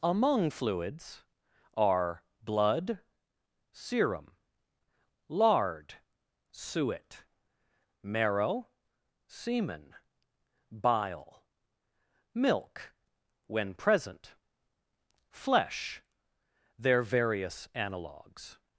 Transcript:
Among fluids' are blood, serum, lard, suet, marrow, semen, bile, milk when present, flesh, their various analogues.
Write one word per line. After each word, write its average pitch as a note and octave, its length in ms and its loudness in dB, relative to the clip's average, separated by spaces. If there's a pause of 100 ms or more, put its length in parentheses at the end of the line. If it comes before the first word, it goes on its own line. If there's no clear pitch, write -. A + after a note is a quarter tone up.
Among G#3 460 2
fluids' G#2 760 -4 (500)
are F2+ 500 2 (180)
blood, A#2 580 2 (720)
serum, B2 600 -2 (920)
lard, B2+ 680 2 (560)
suet, - 720 -4 (760)
marrow, A2 680 0 (600)
semen, A#2 680 -6 (760)
bile, G#2 720 -2 (920)
milk - 600 -2 (540)
when G#2 260 -2
present, - 600 0 (920)
flesh, - 720 -2 (760)
their B2 240 4
various A2 720 0
analogues. F2+ 840 -10 (200)